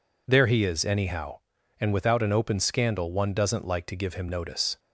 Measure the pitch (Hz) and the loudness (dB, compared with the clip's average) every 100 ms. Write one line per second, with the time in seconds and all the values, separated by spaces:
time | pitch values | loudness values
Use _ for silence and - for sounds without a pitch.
0 | _ _ - 131 120 117 98 80 101 101 | _ _ 4 4 6 4 2 0 0 0
1 | 92 85 73 - _ _ _ _ 107 98 | 0 -4 -8 -12 _ _ _ _ 0 2
2 | 117 117 104 104 113 101 - - 120 98 | 2 2 2 0 0 -2 -2 0 0 0
3 | 85 92 101 98 101 113 90 87 - 92 | -2 -2 0 0 0 0 -2 -6 -4 -6
4 | 95 95 87 87 82 - - - _ | -6 -4 -6 -6 -6 -6 -6 -6 _